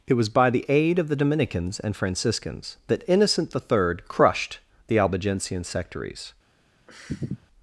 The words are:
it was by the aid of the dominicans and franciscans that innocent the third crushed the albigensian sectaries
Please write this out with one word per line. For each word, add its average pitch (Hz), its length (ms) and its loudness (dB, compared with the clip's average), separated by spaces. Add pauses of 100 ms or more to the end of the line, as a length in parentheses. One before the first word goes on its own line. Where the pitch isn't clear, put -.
it 135 80 4
was 113 140 2
by 127 200 4
the 120 180 0
aid 160 300 2
of 165 120 -2
the 147 60 0
dominicans 139 640 -2
and 104 160 -4
franciscans - 800 -4 (100)
that - 200 0
innocent 185 440 2
the 139 80 -4
third 90 480 0
crushed - 520 2 (280)
the 113 100 2
albigensian 95 680 0
sectaries - 720 -8 (1300)